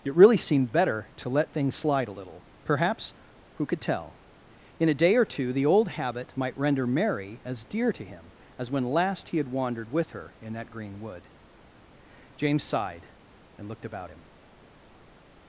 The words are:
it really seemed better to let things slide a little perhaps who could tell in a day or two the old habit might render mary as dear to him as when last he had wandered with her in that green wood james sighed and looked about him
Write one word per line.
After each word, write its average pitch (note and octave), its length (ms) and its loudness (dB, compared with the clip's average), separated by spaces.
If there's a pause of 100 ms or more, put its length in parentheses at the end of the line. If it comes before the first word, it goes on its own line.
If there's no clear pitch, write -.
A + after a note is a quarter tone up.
it C#3 120 -6
really G3+ 220 12
seemed C3+ 340 2
better C3 460 0
to - 120 -8
let C#3+ 240 0
things C#3 220 0
slide C#3 360 0
a G#2 40 -12
little F#2 340 -14 (180)
perhaps E3 500 -2 (400)
who D3 120 -4
could - 140 -4
tell E2+ 380 -6 (600)
in E3 100 4
a D3+ 60 2
day E3+ 220 4
or A#3+ 80 4
two B2+ 280 -4
the C3+ 140 0
old G3 220 4
habit B2+ 480 -8
might B2+ 200 -4
render C#3 300 0
mary B2 580 -2
as B2+ 200 -10
dear A#3 260 -2
to A#2+ 140 -8
him F2+ 280 -18 (240)
as B2 140 -8
when C3+ 140 -2
last F3 460 -2
he E3+ 80 -2
had C#3+ 100 -2
wandered A#2+ 420 -4
with D#3+ 220 -2
her E2 280 -14
in A2 120 -10
that A2+ 180 -10
green G#2 300 -12
wood F#2 280 -14 (1080)
james D3 260 0
sighed F#2 460 -4 (480)
and G2 100 -16
looked G#2 180 -12
about G2 240 -10
him E2 200 -20 (1200)